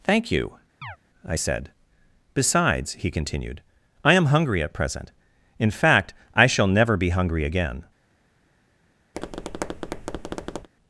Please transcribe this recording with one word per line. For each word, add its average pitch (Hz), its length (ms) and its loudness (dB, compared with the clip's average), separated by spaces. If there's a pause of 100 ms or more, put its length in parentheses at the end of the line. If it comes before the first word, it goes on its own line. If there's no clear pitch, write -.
"Thank 220 280 0
you," 64 260 -2 (680)
I 80 120 -4
said. 67 360 -4 (640)
"Besides," 127 600 0
he - 180 -4
continued, 71 500 -6 (420)
"I 151 120 6
am 180 120 4
hungry 135 360 2
at 73 100 -6
present. - 380 -4 (480)
In 110 120 2
fact, 139 420 2 (200)
I 117 140 6
shall 110 200 2
never 107 300 4
be 90 120 0
hungry 85 360 0
again." 76 400 -4 (3000)